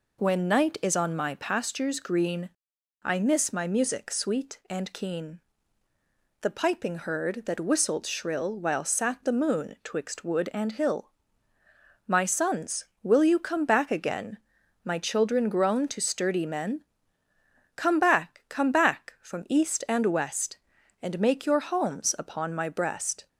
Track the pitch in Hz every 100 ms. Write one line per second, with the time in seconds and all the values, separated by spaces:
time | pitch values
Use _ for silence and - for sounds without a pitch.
0 | _ _ 196 185 180 220 311 - 190 180
1 | 170 165 147 139 - 202 - - 269 277
2 | - 175 175 175 180 _ _ _ _ _
3 | - 185 220 311 - 180 175 208 262 -
4 | - - - 240 269 - _ 185 185 -
5 | 190 170 160 170 _ _ _ _ _ _
6 | _ _ _ _ 202 - 330 359 196 170
7 | - 156 160 226 208 170 170 311 - 156
8 | - - 170 156 175 220 170 143 156 -
9 | 233 254 - 240 311 175 139 - - 160
10 | - - 170 165 175 208 214 220 302 170
11 | _ _ _ _ _ _ _ _ _ _
12 | - 180 185 - 339 214 160 - - _
13 | 185 247 311 339 - 330 294 226 285 175
14 | - 87 214 208 _ _ _ _ 185 170
15 | - 220 220 247 226 185 190 226 277 -
16 | - - 185 185 160 151 170 294 _ _
17 | _ _ _ _ _ _ _ - 339 330
18 | 359 196 170 _ _ - 277 302 302 139
19 | - _ - 175 - 285 311 - - 233
20 | 220 165 143 - - - _ _ _ _
21 | 185 175 220 269 294 294 - 359 240 139
22 | - - - - 165 165 165 151 175 -
23 | - - -